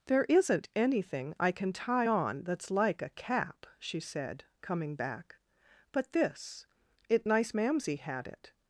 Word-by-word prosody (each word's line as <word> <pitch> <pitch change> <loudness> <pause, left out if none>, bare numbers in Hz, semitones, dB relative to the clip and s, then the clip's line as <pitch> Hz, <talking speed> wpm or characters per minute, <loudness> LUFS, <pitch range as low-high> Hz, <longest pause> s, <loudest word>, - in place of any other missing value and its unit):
"There 265 0 +4
isn't 370 +4 +5
anything 190 - 0
I 180 +1 +4
can 190 +1 -3
tie 245 +4 +1
on 205 -10 +1
that's 180 +1 -5
like 200 -1 +2
a - - -5
cap," 250 +3 -3
she - - -4
said, - - -7 0.2
coming 165 -5 -4
back, - - -6 0.6
"but 265 -2 -1
this; 330 -3 -1 0.4
it 230 -1 +4
nice 220 +2 +3
Mamsie 220 - +1
had 130 -5 -6
it?" - - -17
215 Hz, 150 wpm, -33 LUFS, 175-250 Hz, 0.6 s, isn't